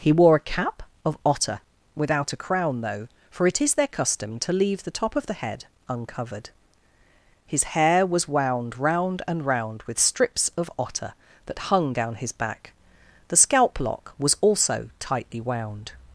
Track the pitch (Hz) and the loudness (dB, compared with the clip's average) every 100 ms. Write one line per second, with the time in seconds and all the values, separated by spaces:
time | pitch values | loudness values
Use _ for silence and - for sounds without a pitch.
0 | 151 156 170 156 - - 233 - - _ | 4 8 8 6 2 -4 -4 -6 -20 _
1 | 156 147 147 143 - 101 _ _ _ - | -6 0 0 0 -2 -6 _ _ _ -6
2 | 151 151 143 - - 185 170 123 110 104 | -2 -2 -2 -8 -2 0 0 -2 -4 -6
3 | 110 _ _ - 180 - 294 - 285 - | -10 _ _ 0 0 2 0 2 0 -2
4 | 139 - 104 117 - 185 202 196 - - | -2 -2 -6 -6 -2 0 0 0 -8 -4
5 | 220 294 - 202 117 104 - _ - 120 | -2 -2 -4 -8 -8 -8 -14 _ -8 -8
6 | 117 - 120 107 - _ _ _ _ _ | -6 -8 -8 -10 -14 _ _ _ _ _
7 | _ _ _ _ _ 147 - 165 156 180 | _ _ _ _ _ -4 -2 2 4 4
8 | 190 175 160 143 135 123 120 117 147 170 | 2 0 0 0 0 -2 -4 -2 0 0
9 | 185 185 - 170 139 123 110 110 - 117 | -2 -4 -4 -2 0 -2 -2 -8 -8 0
10 | - - 254 - - - 170 - 123 - | 0 2 0 2 -2 -2 -6 -6 -6 -6
11 | - - _ - - - - 196 147 123 | -10 -12 _ -18 -12 -10 0 2 2 -2
12 | 113 113 120 - 113 104 - _ _ _ | -4 -4 -8 -6 -6 -6 -16 _ _ _
13 | - _ _ 175 - 269 247 - 123 - | -20 _ _ 4 6 6 4 2 -4 -4
14 | - - 143 - 208 202 - 113 113 _ | -12 -2 0 4 4 4 0 -2 -6 _
15 | - 127 - 117 117 120 110 104 110 - | -4 -4 -4 -8 -4 -4 -4 -8 -14 -18
16 | - | -20